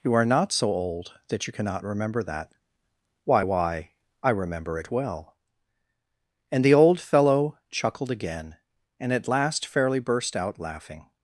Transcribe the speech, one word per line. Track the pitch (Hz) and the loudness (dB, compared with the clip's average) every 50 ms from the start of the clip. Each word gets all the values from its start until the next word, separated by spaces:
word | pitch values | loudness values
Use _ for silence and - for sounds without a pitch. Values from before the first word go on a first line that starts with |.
| - | 0
You | 127 117 | 2 2
are | 117 117 | 4 4
not | 117 127 147 196 - | 4 2 2 2 0
so | - - - | -2 -2 0
old | 104 92 90 90 90 85 87 90 - - _ _ | 0 0 -2 -4 -4 -6 -8 -10 -12 -20 _ _
that | - 117 104 - | -8 -6 -6 -6
you | - - | -10 -6
cannot | - 104 101 95 92 92 | -6 -6 -4 -4 -6 -6
remember | 101 104 104 107 110 110 120 104 | -6 -4 -4 -4 -2 -4 -4 -4
that. | 90 78 78 80 - _ _ _ _ _ _ _ _ _ _ _ _ _ _ _ | -4 -6 -8 -8 -10 _ _ _ _ _ _ _ _ _ _ _ _ _ _ _
Why | - 131 107 | 4 4 4
Why, | 95 92 98 90 85 85 85 80 78 _ _ _ _ _ _ _ - | 4 4 2 2 0 0 -2 -4 -10 _ _ _ _ _ _ _ 0
I | 131 | 0
remember | 113 98 92 87 85 82 80 82 82 80 | 2 2 -2 -4 -6 -6 -6 -6 -6 -8
it | 80 - | -6 -6
well." | 120 123 139 120 87 78 73 - _ _ _ _ _ _ _ _ _ _ _ _ _ _ _ _ _ _ _ _ _ _ _ _ | -6 -6 -4 -6 -8 -10 -12 -16 _ _ _ _ _ _ _ _ _ _ _ _ _ _ _ _ _ _ _ _ _ _ _ _
And | 139 131 127 | -2 2 6
the | 139 143 | 6 8
old | 143 156 165 180 175 | 8 8 6 6 2
fellow | - - - 143 143 143 139 139 147 151 - _ _ _ | -2 2 4 4 6 6 4 2 0 -2 -6 _ _ _
chuckled | - - - 113 - - 139 123 | -8 -4 -4 -4 -4 -4 -6 -6
again, | 127 107 - 82 82 82 80 80 82 _ _ _ _ _ _ _ _ | -6 -6 -6 -8 -6 -8 -10 -12 -18 _ _ _ _ _ _ _ _
and | _ 127 123 | _ -4 -4
at | 127 120 92 | -4 -2 -2
last | - 127 139 139 151 156 - - | -2 -2 0 0 -2 -4 -6 -10
fairly | - - 143 131 131 131 135 | -4 -2 0 0 0 0 -2
burst | 120 - 120 123 - - - | -2 -2 -4 -2 -4 -6 -6
out | 98 90 101 - | -6 -6 -6 -6
laughing. | - 85 80 78 78 - - 80 80 - _ _ _ | -8 -12 -12 -12 -14 -16 -18 -18 -18 -18 _ _ _